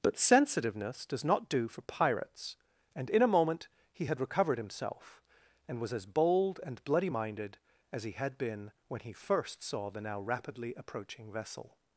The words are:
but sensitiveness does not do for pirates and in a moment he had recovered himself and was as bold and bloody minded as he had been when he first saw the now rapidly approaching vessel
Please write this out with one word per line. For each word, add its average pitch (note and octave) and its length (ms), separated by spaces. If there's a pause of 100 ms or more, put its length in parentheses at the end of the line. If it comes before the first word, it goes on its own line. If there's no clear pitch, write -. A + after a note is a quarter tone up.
but - 140
sensitiveness A#2+ 880
does - 180
not F3+ 260
do A#2+ 180
for - 140
pirates - 720 (400)
and C3 140
in A3 120
a B3 60
moment E3+ 400 (260)
he - 120
had C3+ 160
recovered C#3+ 380
himself - 640 (460)
and B2 120
was A#2 120
as G#2 140
bold F3 580
and B2+ 200
bloody E3+ 260
minded A2 500 (340)
as A2 120
he A2 80
had C3+ 260
been G#2 320 (180)
when C3+ 120
he A#2 120
first - 500
saw G2+ 280
the G#2 100
now G#2 200
rapidly A#2 560
approaching G#2+ 560
vessel A2 460 (180)